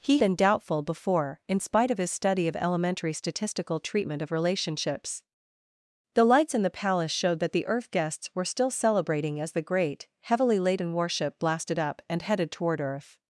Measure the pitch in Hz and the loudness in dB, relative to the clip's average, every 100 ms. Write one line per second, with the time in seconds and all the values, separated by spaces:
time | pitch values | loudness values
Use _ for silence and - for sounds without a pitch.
0 | - 294 208 180 196 220 - 156 147 160 | 4 4 4 4 4 4 0 -4 -2 -4
1 | - 175 143 135 - 196 - 214 240 196 | 0 0 0 -8 -4 -2 2 2 2 0
2 | 180 - 196 190 165 - 175 175 175 185 | -2 0 0 2 0 0 -2 0 0 -2
3 | 160 156 - - 214 - - 160 - 214 | -4 -4 -6 -6 -6 -6 -4 -4 -2 -2
4 | 170 147 151 160 170 190 - 151 156 139 | -2 -6 -2 0 0 0 -4 -4 -4 -6
5 | - - _ _ _ _ _ _ _ _ | -8 -12 _ _ _ _ _ _ _ _
6 | _ - 233 262 311 233 185 - 202 180 | _ 4 6 6 4 0 -2 -2 0 0
7 | 160 - 185 165 170 175 - 233 - 185 | 0 0 0 0 0 -2 -2 -4 -2 -2
8 | 156 - - 185 185 - 254 - 226 208 | -2 -6 -8 -6 -6 0 -2 2 2 2
9 | 165 151 151 147 160 170 156 185 160 - | 2 0 0 -4 -4 -4 -2 0 0 -4
10 | - _ - 233 254 208 185 185 170 170 | -14 _ -2 2 4 4 2 0 -2 -2
11 | 170 - 147 _ 165 160 - 165 151 - | -2 -2 -4 _ -2 0 -2 -2 -2 -4
12 | - 170 - 208 160 - 170 156 139 139 | -6 -6 -2 -2 -2 -2 -2 0 -4 -6
13 | - _ _ | -12 _ _